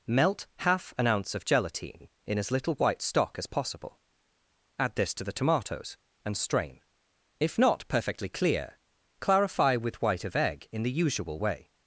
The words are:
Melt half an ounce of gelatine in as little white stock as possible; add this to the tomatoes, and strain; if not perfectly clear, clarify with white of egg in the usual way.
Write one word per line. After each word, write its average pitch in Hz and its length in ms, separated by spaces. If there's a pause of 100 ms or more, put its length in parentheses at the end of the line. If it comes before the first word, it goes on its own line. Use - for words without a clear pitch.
Melt 143 400 (100)
half - 400
an 120 80
ounce 107 300
of 98 100
gelatine 92 600 (180)
in 104 140
as 101 100
little 131 260
white 117 280
stock - 340
as 92 80
possible; - 540 (800)
add 123 160
this 95 180
to - 100
the 98 80
tomatoes, 131 640 (280)
and 107 140
strain; 78 420 (580)
if - 200
not 226 320
perfectly 104 400
clear, 107 480 (420)
clarify 185 560
with 117 260
white 107 220
of 101 140
egg 90 340
in 110 120
the 127 80
usual 98 500
way. 98 320 (140)